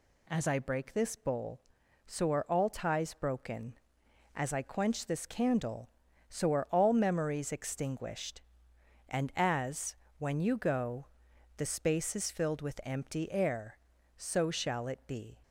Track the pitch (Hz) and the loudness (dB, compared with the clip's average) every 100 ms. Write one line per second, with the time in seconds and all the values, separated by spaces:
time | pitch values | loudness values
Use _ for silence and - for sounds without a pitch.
0 | _ _ - 165 156 139 139 131 - 214 | _ _ -4 -2 0 0 0 -4 -2 -2
1 | 226 - - 123 113 123 _ _ _ _ | -2 -2 -2 -2 -4 -10 _ _ _ _
2 | - - 160 151 - 175 208 - 175 156 | -14 0 2 2 2 2 2 0 0 2
3 | 160 - 143 131 - 113 123 - _ _ | 0 -2 -2 -2 -4 -8 -8 -14 _ _
4 | _ _ _ - 143 139 135 - 208 226 | _ _ _ -4 -2 -2 -2 0 2 0
5 | - 160 - - 247 240 117 113 120 _ | -2 -4 -4 0 2 2 0 -6 -12 _
6 | _ _ _ - 170 147 - 175 208 233 | _ _ _ 0 2 2 4 6 6 6
7 | 196 175 151 147 143 151 - - 139 131 | 4 4 0 -2 -4 -6 -6 -4 -4 -4
8 | 117 113 - - - - - _ - - | -6 -8 -10 -12 -20 -20 -20 _ -20 -20
9 | - 131 139 - 180 151 127 156 - - | -6 -2 -2 2 2 2 -2 -4 -8 -10
10 | - - 147 147 190 247 170 135 120 123 | -20 -6 -2 0 0 2 2 2 -2 -6
11 | - - - - - - 147 - 165 156 | -10 -20 -20 -20 -20 -6 -6 0 2 2
12 | - 208 - - 160 156 147 - - 135 | 0 -4 -4 -2 -2 0 -4 -6 -4 -4
13 | 139 156 165 196 175 117 107 - _ _ | -4 -4 -2 2 2 0 -8 -18 _ _
14 | _ - - 185 165 165 147 120 123 131 | _ -14 -2 2 2 0 -2 -2 -2 -6
15 | - 127 104 - _ | -6 -8 -8 -16 _